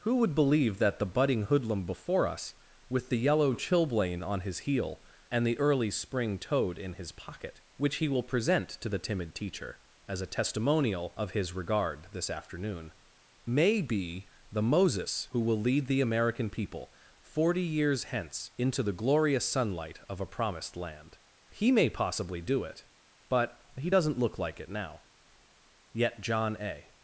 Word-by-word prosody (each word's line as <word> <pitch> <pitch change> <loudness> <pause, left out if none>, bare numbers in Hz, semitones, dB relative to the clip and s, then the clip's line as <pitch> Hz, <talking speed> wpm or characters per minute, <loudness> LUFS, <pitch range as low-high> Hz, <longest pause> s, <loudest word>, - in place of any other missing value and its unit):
Who 230 +4 +2
would 230 -9 +3
believe 140 -8 +4
that 100 - +3
the 105 - 0
budding 125 +4 +2
hoodlum 110 -4 +1
before 90 +1 +1
us, - - -5 0.3
with 130 0 -1
the 120 - +1
yellow 145 +1 +4
chilblain 115 - +1
on 100 -1 -2
his 90 -2 -5
heel 140 -4 -2 0.3
and 120 -1 +1
the 120 +2 +1
early 140 -7 +3
spring 115 -4 -2
toad 85 0 0
in 95 -2 -7
his 90 -3 -10
pocket, - - -13 0.2
which 145 +1 0
he 160 - +1
will 130 -3 +1
present 125 +8 +1
to 115 - -6
the 100 -2 -2
timid 90 -4 -5
teacher 100 -5 -8 0.3
as 95 -1 -4
a 95 - -4
testimonial 110 - +1
of 105 -4 -4
his 95 -5 -1
regard 90 -4 -2
this - - -3
afternoon, 85 -4 -7 0.5
may 170 - +4
be 95 - -4 0.2
the 105 0 -1
Moses 165 - +3
who 120 - +1
will 115 -1 +2
lead 130 +4 +2
the 135 0 +3
American 115 -1 +1
people 105 -1 -7 0.3
forty 175 +4 +1
years 150 -5 +1
hence - - -5
into 130 +1 0
the 100 - 0
glorious 135 - +3
sunlight 90 -10 -2
of 100 -1 -8
a 95 - -4
promised - - -4
land. 80 -3 -10 0.3
He 235 +5 +3
may 235 - +6
possibly 85 -1 -3
do 85 - 0
it, - - -11 0.4
but - - 0
he 150 +7 -3
doesn't 175 -7 +3
look 120 -3 0
like - - -4
it - - -11
now. - - -7 0.9
Yet 120 0 0
John 110 +1 0
A. 105 0 -8
115 Hz, 170 wpm, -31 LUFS, 95-140 Hz, 0.9 s, may